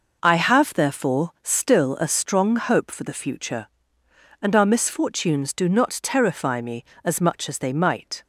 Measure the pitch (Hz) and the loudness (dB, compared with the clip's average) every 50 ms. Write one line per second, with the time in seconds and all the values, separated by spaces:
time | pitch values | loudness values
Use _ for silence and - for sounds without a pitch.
0 | _ _ _ _ - 214 - 170 165 - 240 269 302 - - - 151 143 - - | _ _ _ _ 2 2 2 4 2 4 4 4 4 2 0 0 0 0 0 -2
1 | - 139 127 135 165 170 _ _ _ - - - - - 247 190 143 131 139 - | -2 0 0 0 0 -2 _ _ _ -4 -4 -2 2 4 4 4 4 2 0 -2
2 | 165 147 - - - - 208 190 190 214 233 226 - - 233 160 - - - - | -2 -2 -2 -2 -2 0 0 2 2 2 2 0 0 2 0 0 0 -2 -12 -10
3 | - - 143 - - 143 - - - - 131 113 107 _ _ _ _ _ _ _ | -10 -10 -10 -8 -8 -8 -8 -8 -8 -8 -8 -8 -8 _ _ _ _ _ _ _
4 | _ _ _ _ _ _ - _ - 208 185 214 202 202 226 240 - - - - | _ _ _ _ _ _ -14 _ -2 2 4 4 6 4 2 2 0 -4 -2 -4
5 | 320 - - - - 180 151 143 139 135 - - 185 175 185 233 247 - - - | -4 -4 -4 -4 -2 0 0 0 -2 -4 -4 -2 0 2 2 2 0 0 -4 -8
6 | - - - 269 247 196 - - - 139 123 120 120 120 117 117 - _ - - | -8 -2 0 2 2 2 0 -2 -4 -2 -2 -2 -4 -6 -8 -10 -10 _ -20 -6
7 | - 175 165 - 175 170 - - - - 143 - - 131 131 156 180 170 127 101 | -4 -4 -2 2 0 0 0 -2 -10 -10 -8 -6 -4 -4 -2 0 0 0 0 -2
8 | - _ - - _ | -8 _ -16 -14 _